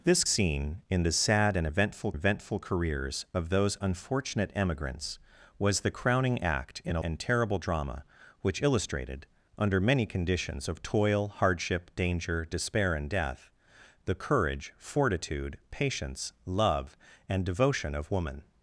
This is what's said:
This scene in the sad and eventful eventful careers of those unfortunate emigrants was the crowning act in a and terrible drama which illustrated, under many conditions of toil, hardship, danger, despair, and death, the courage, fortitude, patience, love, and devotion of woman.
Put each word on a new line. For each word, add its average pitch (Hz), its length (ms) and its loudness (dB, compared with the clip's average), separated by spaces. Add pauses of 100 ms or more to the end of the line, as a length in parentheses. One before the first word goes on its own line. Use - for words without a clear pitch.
This 175 200 4
scene 76 640 0
in 90 140 4
the 82 80 4
sad 104 440 2
and 82 120 2
eventful 98 480 0
eventful 98 480 -2
careers 76 720 -2
of 82 160 -2
those 101 320 2
unfortunate 98 720 -2
emigrants 82 640 -4 (400)
was 101 220 2
the 104 100 0
crowning 127 540 0
act 71 420 -2
in 170 100 -2
a 80 60 0
and 80 180 -4
terrible 120 380 0
drama 73 460 -2 (400)
which 95 180 0
illustrated, 69 640 0 (320)
under 98 240 4
many 123 240 4
conditions 87 640 -2
of - 140 -8
toil, 104 460 2
hardship, 92 680 0
danger, 85 500 0
despair, 90 480 -2
and 73 160 -2
death, 78 400 -4 (560)
the 95 80 -2
courage, 78 640 0
fortitude, 80 800 -2 (140)
patience, - 600 -6 (140)
love, 92 500 0 (320)
and 95 160 0
devotion 90 520 0
of 73 160 -4
woman. 78 320 -4 (200)